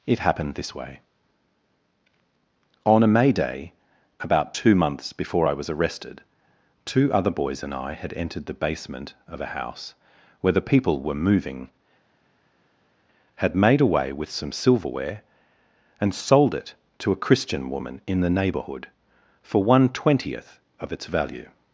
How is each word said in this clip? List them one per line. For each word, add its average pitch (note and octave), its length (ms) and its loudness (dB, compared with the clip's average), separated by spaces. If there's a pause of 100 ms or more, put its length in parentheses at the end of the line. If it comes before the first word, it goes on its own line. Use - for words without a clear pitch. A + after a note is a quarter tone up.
It A#2+ 120 2
happened D#2+ 360 0
this - 180 -10
way. C2 280 -12 (1800)
On A2 180 6
a A2+ 40 6
May A#2 240 6
day, C#2+ 420 -4 (460)
about D#2+ 360 0
two G#2+ 220 4
months D2+ 380 0
before E2 340 0
I D2 100 2
was C#2+ 140 -8
arrested, - 520 -4 (640)
two C3+ 280 0
other F#2+ 180 2
boys C#2 320 -4
and C#2+ 100 -8
I C2+ 220 -8
had - 180 -10
entered E2 340 -8
the - 140 -10
basement D2 540 -8 (120)
of D2+ 140 -14
a - 160 -10
house - 380 -12 (460)
where F#2 120 2
the F#2 80 2
people F#2 400 2
were D2 140 -6
moving, D2+ 560 0 (1700)
had F2 180 0
made A2 240 6
away D2+ 320 2
with D2 180 -8
some - 220 -8
silverware, D#2 720 0 (800)
and G2+ 120 0
sold C3+ 400 4
it - 220 -10 (240)
to - 120 -2
a F2+ 120 -2
Christian C#2 460 0
woman B1+ 360 -8
in F#2 160 0
the F2 80 2
neighborhood F2 600 -2 (520)
for G2+ 220 0
one B2+ 260 6
twentieth B2+ 680 -2 (220)
of - 100 -8
its D#2+ 140 -8
value. D2 440 -6 (240)